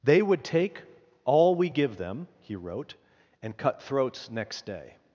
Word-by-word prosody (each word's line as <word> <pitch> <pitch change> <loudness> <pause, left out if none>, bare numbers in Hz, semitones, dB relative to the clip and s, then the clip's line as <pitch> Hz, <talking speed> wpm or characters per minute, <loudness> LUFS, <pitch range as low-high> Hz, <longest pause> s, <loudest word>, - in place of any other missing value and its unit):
'They 150 +6 +7
would 200 -3 +2
take 175 +4 -1 0.4
all 170 +4 +6
we 180 0 +2
give 145 - -1
them,' 95 - -9
he 105 - -11
wrote, 90 -2 -10 0.5
'and 110 0 -10
cut - - -1
throats 135 -2 -3
next 115 -2 -7
day.' - - -12
140 Hz, 165 wpm, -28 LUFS, 110-175 Hz, 0.5 s, They